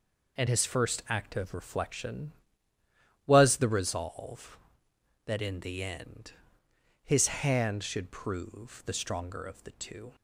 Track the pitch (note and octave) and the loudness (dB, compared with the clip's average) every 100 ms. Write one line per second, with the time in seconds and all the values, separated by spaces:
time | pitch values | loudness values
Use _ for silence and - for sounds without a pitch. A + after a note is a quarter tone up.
0 | _ _ _ - B2 A#2 - B2+ A#2 - | _ _ _ -2 2 2 2 2 2 0
1 | - A2 - G#2+ F#2 F2 - G2 E2+ - | -2 -2 -2 -6 -6 -8 -6 -4 -4 -6
2 | A#2 B2 D3+ - _ _ _ _ _ _ | -8 -8 -10 -14 _ _ _ _ _ _
3 | _ _ - C#3 C#3 - A#2 G#2+ F#2 E2+ | _ _ 8 10 10 6 2 2 0 -4
4 | E2 - - - - - _ _ _ _ | -6 -10 -12 -14 -18 -20 _ _ _ _
5 | _ _ - G#2+ G#2 F#2+ E2+ F#2 F#2+ E2 | _ _ -4 -2 -2 -4 -6 -6 -6 -8
6 | - - - - _ _ _ _ _ _ | -12 -16 -18 -20 _ _ _ _ _ _
7 | - C#3 - - C#3+ B2+ A2+ G2+ - G#2+ | 2 4 4 2 2 2 2 -2 -4 -6
8 | F#2 - - F2+ F#2 G2+ A#2 - - - | -8 -8 -4 -4 -6 -12 -16 -12 -8 -6
9 | - F2+ F2 F#2+ F#2 - - - - G#2 | -4 -4 -6 -10 -12 -12 -18 -14 -14 -12
10 | A2+ - | -14 -16